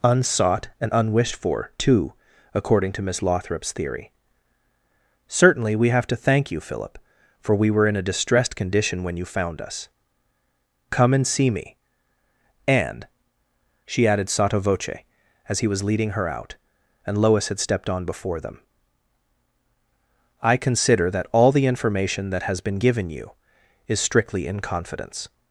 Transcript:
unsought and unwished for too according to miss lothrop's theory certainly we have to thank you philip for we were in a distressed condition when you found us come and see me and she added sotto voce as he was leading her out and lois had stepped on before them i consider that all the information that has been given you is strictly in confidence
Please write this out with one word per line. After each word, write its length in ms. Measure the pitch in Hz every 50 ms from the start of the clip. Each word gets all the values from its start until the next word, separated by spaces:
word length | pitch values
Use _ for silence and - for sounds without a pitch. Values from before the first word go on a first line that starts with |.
| -
unsought 640 | 120 123 127 123 - - - 101 90 92 - - - _ _
and 100 | - 110 -
unwished 420 | 117 110 110 107 117 123 - -
for 380 | - - 92 71 55 - - _
too 360 | - - 143 131 104 76 64 - _ _ _ _ _ _ _ _
according 400 | 101 - - 113 104 95 95 95
to 100 | - 98
miss 180 | 95 87 -
lothrop's 520 | 98 92 90 90 - - 85 78 - - -
theory 400 | - 80 67 60 - - - _ _ _ _ _ _ _ _ _ _ _ _ _ _ _ _ _ _ _ _ _ _ _
certainly 480 | _ - - 175 180 - 123 117 107 107
we 140 | 107 117 120
have 180 | 127 123 -
to 80 | - 123
thank 360 | - - 135 135 - - -
you 100 | - 80
philip 360 | - - - 55 52 - _ - _ _ _ _ _ _ _ _
for 140 | _ - 107
we 140 | 101 107 107
were 180 | 104 107 107
in 100 | 107 104
a 60 | 101 92
distressed 520 | 95 90 - - - 123 123 123 - -
condition 480 | - 101 92 95 104 101 - - 90 90
when 140 | 90 87
you 80 | 85 90
found 360 | - - 101 90 87 80 76
us 280 | - - - - - _ _ _ _ _ _ _ _ _ _ _ _ _ _ _ _ _ _ _ _ _
come 220 | - - 123 120 135
and 140 | 135 131
see 240 | - - - 135 127
me 260 | 107 87 - - _ _ _ _ _ _ _ _ _ _ _ _ _ _ _ _ _ _ _
and 400 | - 135 123 80 58 53 58 - _ _ _ _ _ _ _ _ _ _ _ _ _ _ _ _
she 220 | - - - 117
added 220 | 107 104 101 98 -
sotto 300 | - - 104 101 - 104
voce 440 | 95 101 95 - - - - - _ _ _ _ _ _ _ _ _ -
as 100 | 104 -
he 80 | -
was 160 | 107 101 98 101
leading 280 | 104 110 107 110 107
her 180 | 95 107 95 82
out 260 | 69 57 55 - - _ _ _ _ _ _ _ _ _ _
and 120 | - 101
lois 320 | 104 110 110 110 104 - -
had 100 | 98 -
stepped 300 | - - 104 90 - -
on 160 | 92 92 90
before 340 | 85 87 - - 95 85 78
them 220 | - - - - _ _ _ _ _ _ _ _ _ _ _ _ _ _ _ _ _ _ _ _ _ _ _ _ _ _ _ _ _ _ _ _ _ _ _ _
i 140 | - 113 120
consider 560 | 123 - 135 120 - - - 120 98 85 92
that 160 | 98 92 - - -
all 180 | 113 120 135
the 160 | 139 147 135
information 600 | 131 123 - - 113 104 95 95 92 - - 98 98
that 140 | 92 90 -
has 180 | - 95 87
been 180 | _ 107 98
given 320 | 98 117 127 120 117 95 82
you 240 | 78 64 53 - - _ _ _ _ _ _ _ _ _ _ -
is 100 | 110 -
strictly 480 | - - - 120 104 - - 95 71
in 140 | 71 95 104
confidence 680 | - - 90 85 85 - 80 - - - - - - - _ _ _ _